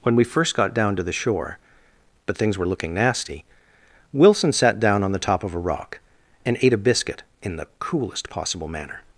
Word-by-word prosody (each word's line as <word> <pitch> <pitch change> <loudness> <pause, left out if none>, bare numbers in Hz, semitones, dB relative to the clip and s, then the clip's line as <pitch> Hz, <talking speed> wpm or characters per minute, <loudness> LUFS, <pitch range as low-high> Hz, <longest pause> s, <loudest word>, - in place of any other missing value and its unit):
"When 120 -1 +3
we 120 - +7
first 160 +6 0
got - - +1
down 105 -3 +1
to 90 - -3
the 90 - -5
shore - - -3 0.7
but - - -4
things 105 -2 0
were 90 -1 -2
looking 85 -3 -4
nasty, 120 +6 -1 0.7
Wilson 195 +2 +7
sat 120 -6 +3
down 100 -3 +3
on 95 - -1
the 95 - -2
top 95 - 0
of 100 -3 -6
a 85 - -5
rock 90 +1 -6 0.5
and 120 0 0
ate 130 -1 +6
a - - +4
biscuit 115 +3 0 0.2
in - - -7
the - - -10
coolest - - -4
possible 80 - -5
manner. 75 -2 -10
105 Hz, 205 wpm, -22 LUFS, 90-120 Hz, 0.7 s, we